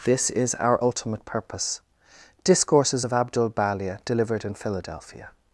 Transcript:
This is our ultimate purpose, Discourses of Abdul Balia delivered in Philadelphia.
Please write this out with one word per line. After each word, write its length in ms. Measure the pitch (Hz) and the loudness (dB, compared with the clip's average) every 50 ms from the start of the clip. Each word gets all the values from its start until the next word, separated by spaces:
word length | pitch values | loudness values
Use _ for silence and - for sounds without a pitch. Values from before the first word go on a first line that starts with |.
| - | 2
This 280 | 123 123 127 - - | 2 2 2 0 -2
is 240 | - 107 127 120 - | 0 0 0 0 -2
our 280 | - - 120 120 - | 0 2 2 4 4
ultimate 440 | 120 123 120 - - 117 107 - _ | 2 0 0 -2 -6 -6 -6 -6 _
purpose, 560 | - - 113 - - - 104 - - - - _ _ _ _ _ _ - - - - _ _ _ | -6 -6 -6 -6 -6 -8 -8 -6 -6 -8 -10 _ _ _ _ _ _ -20 -20 -20 -20 _ _ _
Discourses 600 | - 185 - - - 160 147 135 - - 127 120 | 4 4 4 4 4 4 4 4 4 0 -2 -2
of 100 | 117 123 | 0 0
Abdul 360 | 123 123 123 - 120 117 110 | 0 0 0 0 0 0 0
Balia 520 | 107 - 104 101 101 95 98 92 92 - _ | 0 0 0 0 0 -2 -4 -6 -6 -8 _
delivered 400 | - 123 117 113 107 113 104 - | -2 0 0 2 0 0 -4 -4
in 80 | 104 | -6
Philadelphia. 800 | 101 - - 110 101 92 - - 80 76 - - - - - - _ _ _ _ | -10 -6 -4 -4 -4 -4 -6 -8 -12 -12 -14 -16 -18 -18 -18 -20 _ _ _ _